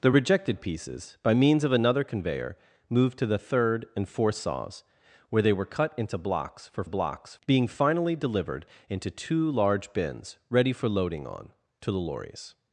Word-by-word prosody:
The 130 - +7
rejected 160 +9 +4
pieces 80 -9 -8
by 110 - +4
means 145 +5 +6
of 150 -4 +2
another 125 +3 +4
conveyor 100 - -5 0.3
moved 125 +1 +3
to - - 0
the 105 -1 +1
third 115 +1 +1
and 100 -1 -3
fourth 110 0 0
saws, 110 - -6 0.5
where 110 -1 +3
they 105 -1 +5
were 100 -1 -1
cut 155 0 -1
into 115 -3 -3
blocks 85 - -5
for - - -6
blocks, - - -5
being 130 -3 +4
finally 165 +7 +2
delivered 120 - -3 0.2
into 95 -1 -5
two 160 -1 -1
large 100 -5 +1
bins - - -5
ready 125 +1 +4
for 125 -1 -2
loading 90 - -2
on - - -13 0.3
to - - -3
the 95 - -1
lorries. 85 -2 -8
115 Hz, 175 wpm, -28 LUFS, 100-135 Hz, 0.5 s, The